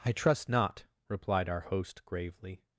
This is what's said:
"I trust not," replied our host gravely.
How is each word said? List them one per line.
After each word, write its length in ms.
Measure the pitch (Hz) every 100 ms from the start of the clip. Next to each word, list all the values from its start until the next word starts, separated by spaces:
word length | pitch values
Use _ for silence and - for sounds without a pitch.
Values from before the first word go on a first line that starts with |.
"I 80 | 120
trust 380 | 117 165 147 -
not," 360 | 123 101 - - _ _
replied 400 | 104 - 95 90
our 120 | 87
host 480 | - 95 90 - -
gravely. 580 | 90 87 - 95 92 _